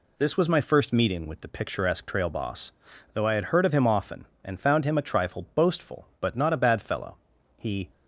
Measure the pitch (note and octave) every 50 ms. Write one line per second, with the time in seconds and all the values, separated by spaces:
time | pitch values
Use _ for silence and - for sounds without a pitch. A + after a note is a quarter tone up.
0 | _ _ _ _ C#3 D3+ - - F3 D#3 E3+ D3+ C3 - D3+ D3 C3+ - - A#2
1 | A#2 G#2+ F#2 E2+ D#2+ D#2 D#2 - - E2 - - G#2+ - - - F#2+ F2+ E2+ -
2 | - - - G2+ F2+ E2+ D#2 D#2 C2 A#1+ - - - - _ _ _ - - -
3 | - _ _ A2 G#2+ A2 A2 G#2 F#2+ - - F3 F#3 F3+ C#3 D3 B2+ A#2 G#2+ G2+
4 | - - - - - _ _ _ _ - F#2+ F#2 - C#3 D3 D#3+ C3+ D3 D#3 D3
5 | C#3+ - - G2 F2+ F2+ - F2+ F#2 _ _ D3+ D#3+ F3+ - - - - - -
6 | - _ _ _ - F#2 - A#2 C#3+ D#3+ D#3+ C3 B2 A#2+ A2+ G2+ - - E2 B1
7 | G1+ G1+ - _ _ _ _ _ _ _ _ _ - A2+ G2+ G2 F#2 - _ _
8 | _